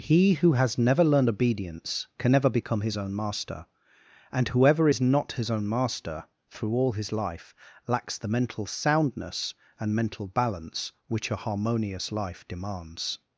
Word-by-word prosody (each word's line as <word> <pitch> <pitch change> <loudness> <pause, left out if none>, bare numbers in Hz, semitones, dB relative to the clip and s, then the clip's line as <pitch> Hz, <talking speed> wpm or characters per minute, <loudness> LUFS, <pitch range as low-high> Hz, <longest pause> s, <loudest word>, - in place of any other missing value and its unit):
He 180 +6 +6
who 170 0 +5
has 130 -2 +2
never 130 +8 +5
learned 140 -6 +5
obedience 100 -7 -2
can 125 0 +2
never 135 0 +6
become 115 -3 -1
his 110 -1 -2
own 100 -1 -5
master, 105 0 -5 0.6
and 130 -1 +1
whoever 145 +5 +6
is 140 -3 +4
not 130 +3 +3
his 120 -2 -3
own 105 -2 -1
master 120 +1 -2 0.3
through 110 +1 -5
all 130 +1 +2
his 105 -1 -5
life 105 -6 -5 0.4
lacks - - -1
the - - -7
mental 115 -2 -1
soundness 150 +5 0 0.2
and 105 -1 -3
mental 110 -2 -2
balance 100 -7 -2 0.2
which 115 -1 -2
a - - -1
harmonious 105 -2 -2
life 100 -5 -6
demands. 90 -3 -6
115 Hz, 155 wpm, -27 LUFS, 105-130 Hz, 0.6 s, He